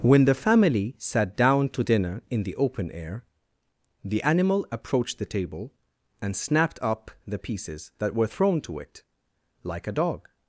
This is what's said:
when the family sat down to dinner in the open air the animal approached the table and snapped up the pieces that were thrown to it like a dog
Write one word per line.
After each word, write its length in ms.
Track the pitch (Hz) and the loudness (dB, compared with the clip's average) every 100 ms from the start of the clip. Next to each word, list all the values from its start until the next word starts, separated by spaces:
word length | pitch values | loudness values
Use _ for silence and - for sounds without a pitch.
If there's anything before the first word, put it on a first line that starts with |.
when 240 | 120 139 | 6 6
the 80 | 135 | 6
family 600 | 131 214 233 196 110 104 - | 4 4 4 4 2 -2 -8
sat 400 | - 117 101 - | -4 -2 -2 2
down 320 | 123 139 139 | 2 4 0
to 140 | - | -2
dinner 400 | 117 110 90 98 _ | 2 2 2 -6 _
in 140 | 117 | -4
the 120 | 95 - | -4 -2
open 340 | 135 - 90 | -2 -2 -6
air 360 | 85 80 107 _ _ _ _ _ _ _ _ | -6 -8 -10 _ _ _ _ _ _ _ _
the 220 | 95 104 | -4 0
animal 420 | 147 175 190 196 - | 2 2 2 0 -2
approached 460 | 117 - 131 120 - | -10 -2 -2 -2 -6
the 80 | 104 | -4
table 460 | 104 85 82 120 _ _ _ _ _ | -4 -4 -8 -12 _ _ _ _ _
and 160 | 101 95 | -6 -6
snapped 420 | - 151 165 - | 0 2 2 -2
up 300 | 117 110 - - - | -4 -4 -6 -18 -8
the 100 | 98 | -8
pieces 540 | - 101 - 78 - _ | -6 -8 -8 -12 -14 _
that 180 | 107 110 | -4 0
were 120 | 110 | -2
thrown 340 | - 196 170 | 2 0 0
to 180 | - 76 | -4 -10
it 220 | 71 - _ _ _ _ _ _ | -12 -18 _ _ _ _ _ _
like 260 | 90 82 - | -8 -6 -6
a 40 | |
dog 380 | 107 170 87 _ _ | -2 -2 -4 _ _